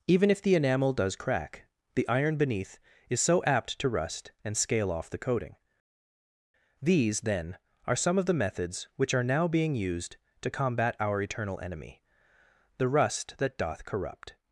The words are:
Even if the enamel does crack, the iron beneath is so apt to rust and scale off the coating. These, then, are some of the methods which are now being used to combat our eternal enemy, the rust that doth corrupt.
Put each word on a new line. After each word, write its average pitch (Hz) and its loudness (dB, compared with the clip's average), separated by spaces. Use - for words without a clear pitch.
Even 185 6
if 196 2
the 190 4
enamel 135 2
does 98 0
crack, - -6
the 127 2
iron 147 0
beneath 123 -2
is 123 0
so 175 2
apt 131 0
to 139 0
rust 85 -4
and 107 -4
scale 107 0
off 82 -6
the - -8
coating. 107 -4
These, 127 4
then, 90 -4
are 120 0
some 180 2
of 185 0
the 185 2
methods 92 -2
which 135 0
are 127 2
now 143 0
being 160 0
used 92 -4
to 127 -2
combat 120 0
our 104 0
eternal 101 -6
enemy, 78 -12
the 131 2
rust 127 0
that - -4
doth 80 -4
corrupt. - -8